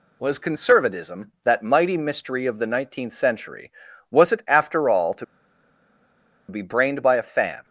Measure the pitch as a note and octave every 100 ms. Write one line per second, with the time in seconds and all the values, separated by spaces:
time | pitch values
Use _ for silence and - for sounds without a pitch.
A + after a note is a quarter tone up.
0 | _ _ C3 C#3+ F3 D3+ - A#3+ B2 F#2
1 | E2 F2+ G#2 _ A#2+ A#2 A2 C#3+ F3+ F3
2 | D3+ C#3 - B2+ B2+ G#2+ A2+ A#2+ C3+ -
3 | B2 - C3 A2 - A#1 - - - -
4 | _ C3 E3+ A3 - D3 - E3 C#3 G2
5 | E2+ - - _ _ _ _ _ _ _
6 | _ _ _ _ - G#2 F#2 A#2 C3+ C#3
7 | C3 B2 - - G2 C2 _